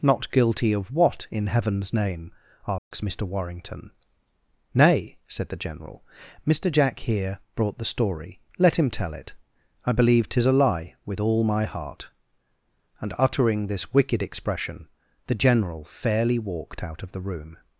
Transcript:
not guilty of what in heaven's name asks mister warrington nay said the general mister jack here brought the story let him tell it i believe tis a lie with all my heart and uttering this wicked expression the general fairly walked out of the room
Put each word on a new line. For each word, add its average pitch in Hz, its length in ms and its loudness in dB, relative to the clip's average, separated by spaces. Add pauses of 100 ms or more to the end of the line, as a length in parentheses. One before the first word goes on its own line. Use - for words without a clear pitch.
not 135 280 2
guilty 117 420 2
of 101 180 -2
what 147 380 2
in 104 160 -2
heaven's 98 480 0
name 92 380 -2 (340)
asks - 380 -4
mister 101 240 -4
warrington 87 640 -6 (840)
nay 131 540 2
said - 240 -6
the 92 60 -6
general 78 480 -10 (420)
mister - 240 2
jack 139 300 2
here 98 400 -4 (160)
brought 104 240 -2
the 110 60 -6
story 92 540 -4 (200)
let 180 180 6
him 143 140 2
tell 85 220 -2
it 71 200 -12 (520)
i 123 80 2
believe 117 360 4
tis 120 160 2
a 131 60 4
lie 104 420 2 (100)
with 101 160 -6
all 113 240 2
my 107 220 2
heart - 440 -10 (880)
and 104 180 -6
uttering 113 500 2
this - 260 -4
wicked 123 280 2
expression 85 680 -6 (380)
the 127 80 0
general 98 500 2
fairly 117 540 0
walked 92 440 -6
out 80 180 -8
of 90 120 -12
the 92 80 -6
room 82 360 -8 (220)